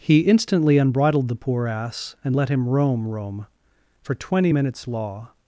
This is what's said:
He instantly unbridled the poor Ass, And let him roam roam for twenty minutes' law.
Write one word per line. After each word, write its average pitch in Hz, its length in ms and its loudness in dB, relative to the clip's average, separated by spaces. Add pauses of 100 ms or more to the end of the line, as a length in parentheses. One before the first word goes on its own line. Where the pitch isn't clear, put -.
He 156 180 4
instantly 170 580 4
unbridled 139 480 2
the 117 80 -2
poor 120 320 -4
Ass, 113 560 -8
And 131 140 -2
let 139 160 0
him 131 180 0
roam 131 400 0
roam 101 380 -8 (560)
for 135 120 -6
twenty 185 380 0
minutes' 139 380 -2
law. 110 460 -8 (140)